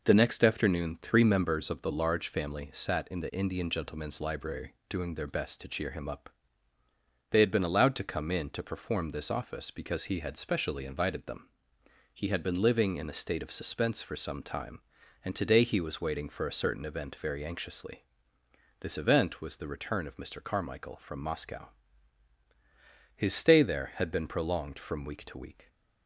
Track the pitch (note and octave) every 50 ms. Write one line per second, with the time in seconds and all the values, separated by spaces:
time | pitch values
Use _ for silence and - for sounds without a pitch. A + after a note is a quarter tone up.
0 | _ - G#2 G#2 A#2 A#2 - - - A2+ A2 - - G2+ F2+ E2+ E2+ E2 E2 -
1 | - - - A#2 A#2 A2 G2+ F#2+ F2+ E2 D#2+ D#2 D#2 - E2+ C#2+ - E2 D2 D#2
2 | D#2+ E2 E2+ E2+ - - - F2 D2+ D2+ D2 D2 D2 D2 - - - - F#2 E2
3 | D2+ - F#2 F2+ D#2+ - - F#2+ G2 F#2+ F#2 F#2 F2 E2+ - E2 D2+ - - D2+
4 | D#2 D2+ - - D2 D#2 D#2 D2+ - D2+ D2 C2+ B1+ - _ _ _ _ - F#2
5 | F2+ F2 E2 D#2 D2+ C#2 - D#2 - - - - - - - - D2+ C#2 C#2 D#2+
6 | D2+ D2 D2 - _ - _ _ _ _ _ _ _ _ _ _ _ _ _ _
7 | _ _ _ _ _ _ - A2 G#2+ F#2+ F#2+ G2+ F#2 E2+ F2+ G2+ A#2+ C3+ C3 -
8 | - - - D#2 D2+ D#2+ F2+ F2 D2+ D2 - - - - - - - - A#2 G2
9 | E2 D#2 C2+ D2+ - - - A#2 A#2 - - - - - - - D#2 - - -
10 | - - G2 E2+ D#2 D2 C#2 - - - - - - F2+ D2 C#2 C2+ C2 C#2 -
11 | F2 F#2+ - D2+ - - A1+ G1+ - _ _ _ _ _ _ _ _ - _ _
12 | _ _ _ - - F#2 G2+ F2 D#2 F#2 F2+ F2+ G2+ A#2+ A#2 A#2 G#2+ G2 F2+ D2
13 | D#2+ D#2 C#2+ - - - F2 D#2+ C#2 - - - - - - - A#2 A2+ - -
14 | - - - - - - C#2+ C#2+ - - - D2 C2 - B1+ - _ _ _ _
15 | - - _ _ - F#2 F2+ - G#2 F#2+ A2 A#2 A#2+ A#2+ - F#2+ E2 D#2 - -
16 | E2+ D#2 C#2+ D2 D2 D2 - - - - - - - E2+ G#1 G1+ C#2+ D#2 D2+ D#2+
17 | D2 - - - - D#2 C#2+ C#2+ D2 D#2+ E2+ - - - - - - - - -
18 | _ _ _ _ _ _ _ _ _ _ _ _ _ _ _ _ - E2+ - D#2
19 | D2+ G#2+ C#3 C#3+ G2+ E2+ - - D#2 D#2 - - D#2 D2 C#2+ - - - A2+ G2
20 | D#2+ C#2+ - - C#2+ - - - _ - - G2+ F2 C#2 C2 - - - - -
21 | - - - C#2 D2 D#2 D#2+ - - - - - - - - _ _ _ _ _
22 | _ _ _ _ _ _ _ _ _ _ _ _ _ _ _ _ - - - _
23 | - _ _ - A2 G2 - - - - D#3+ D#3+ C#3+ F#2+ D#2 C#2 C2+ - - -
24 | F#2+ E2+ F2 F2 D#2+ - - F2+ E2 E2 F2 E2 C#2+ D2 C#2+ - - - E2 D2+
25 | C#2 C#2+ D2+ - - - - C2+ B1+ - - - - _ _ _ _ _ _ _
26 | _